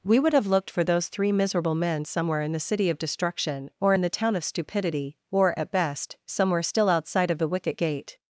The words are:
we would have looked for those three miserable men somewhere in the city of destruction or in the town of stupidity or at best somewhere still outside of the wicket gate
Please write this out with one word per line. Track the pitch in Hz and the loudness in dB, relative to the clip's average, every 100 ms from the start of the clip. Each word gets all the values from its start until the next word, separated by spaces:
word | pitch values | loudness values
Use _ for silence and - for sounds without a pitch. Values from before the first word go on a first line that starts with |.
we | 190 233 | 4 4
would | 311 | 6
have | 285 196 | 2 4
looked | 190 - | 0 0
for | - | -2
those | 170 175 170 | 2 2 0
three | - 202 | -2 0
miserable | 202 196 185 165 | 2 2 0 0
men | 160 170 156 | 0 0 -2
somewhere | 151 175 165 156 | -2 -2 0 0
in | 151 | -2
the | 160 | -4
city | - 208 185 | -2 0 0
of | 156 | 0
destruction | 160 - 175 - 156 139 135 _ | -4 -2 -4 -2 -6 -6 -10 _
or | 196 | 2
in | 190 | 4
the | 180 | 2
town | - 226 | 0 -2
of | 202 - | -2 -4
stupidity | - 151 208 185 151 139 - _ | -6 -4 -4 -2 -4 -6 -12 _
or | 196 185 - | 2 2 2
at | 151 | -2
best | 185 160 143 - - - | 0 -2 -4 -12 -16 -10
somewhere | - 190 175 | -2 0 2
still | 165 220 202 | 0 0 2
outside | 165 - 196 180 | 2 0 -2 0
of | 160 | 0
the | 160 | 0
wicket | 185 - - | -2 -4 -2
gate | 165 143 - - _ | -2 -2 -8 -20 _